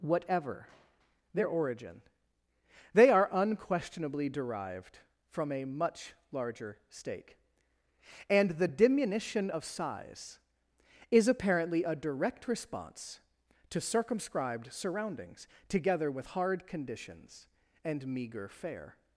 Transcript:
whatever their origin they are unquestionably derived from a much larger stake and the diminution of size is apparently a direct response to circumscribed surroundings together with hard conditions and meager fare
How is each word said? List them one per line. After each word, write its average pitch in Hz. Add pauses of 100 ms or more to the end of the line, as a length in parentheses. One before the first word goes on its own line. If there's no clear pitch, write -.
whatever 165 (640)
their 208
origin 120 (920)
they 233
are 240
unquestionably 175
derived 104 (300)
from 147
a 135
much 143 (180)
larger 120 (100)
stake - (920)
and 202
the 170
diminution 214
of 160
size - (720)
is 226
apparently 175
a 160
direct 151
response - (500)
to 175
circumscribed 143
surroundings 170 (200)
together 160
with 131
hard 185
conditions 120 (360)
and 147
meager 117
fare 101 (180)